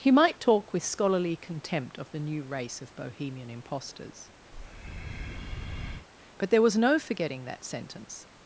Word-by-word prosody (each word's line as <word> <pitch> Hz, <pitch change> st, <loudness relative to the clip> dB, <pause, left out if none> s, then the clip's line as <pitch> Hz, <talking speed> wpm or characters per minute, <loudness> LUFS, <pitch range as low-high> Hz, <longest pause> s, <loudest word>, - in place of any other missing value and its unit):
He 270 Hz, -, +6 dB
might 310 Hz, +6 st, +8 dB
talk 215 Hz, -3 st, +4 dB
with 180 Hz, -3 st, 0 dB
scholarly 180 Hz, -2 st, +2 dB
contempt 160 Hz, -5 st, -6 dB
of -, -, -10 dB
the 155 Hz, -, -6 dB
new 150 Hz, -1 st, -5 dB
race 130 Hz, -2 st, -6 dB
of 130 Hz, -, -16 dB
Bohemian 130 Hz, -2 st, -9 dB
impostors; 130 Hz, +3 st, -10 dB, 2.1 s
but 195 Hz, -, -2 dB
there 225 Hz, +2 st, +8 dB
was 225 Hz, -2 st, +6 dB
no 250 Hz, +7 st, +7 dB
forgetting 165 Hz, -, -3 dB
that 125 Hz, -, -10 dB
sentence. -, -, -10 dB
165 Hz, 140 wpm, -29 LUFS, 135-220 Hz, 2.1 s, might